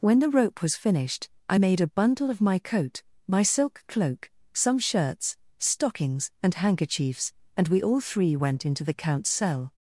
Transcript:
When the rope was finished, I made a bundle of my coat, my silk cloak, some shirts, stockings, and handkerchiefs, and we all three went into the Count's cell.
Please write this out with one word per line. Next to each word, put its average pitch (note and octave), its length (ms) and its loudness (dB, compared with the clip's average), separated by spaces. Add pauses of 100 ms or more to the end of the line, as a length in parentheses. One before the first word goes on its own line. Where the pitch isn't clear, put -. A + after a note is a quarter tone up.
When G#3+ 160 6
the D4 120 4
rope C4 340 2
was D#3+ 120 0
finished, D3+ 540 -2 (180)
I F#3+ 120 2
made F#3 240 4
a E3+ 80 2
bundle B3+ 420 0
of G#3 80 -6
my G3 180 2
coat, - 460 -4 (240)
my G3 160 2
silk C#4 460 0
cloak, D3+ 420 -2 (220)
some B3+ 260 0
shirts, - 560 -2 (240)
stockings, C#3 720 -4 (100)
and F#3 140 2
handkerchiefs, D#3+ 800 -2 (240)
and F#3 100 2
we F#3 160 2
all A#3+ 160 0
three F3+ 380 0
went C#3 280 -2
into D3 200 -2
the D3+ 100 -4
Count's D3 340 -4
cell. C3+ 440 -4 (200)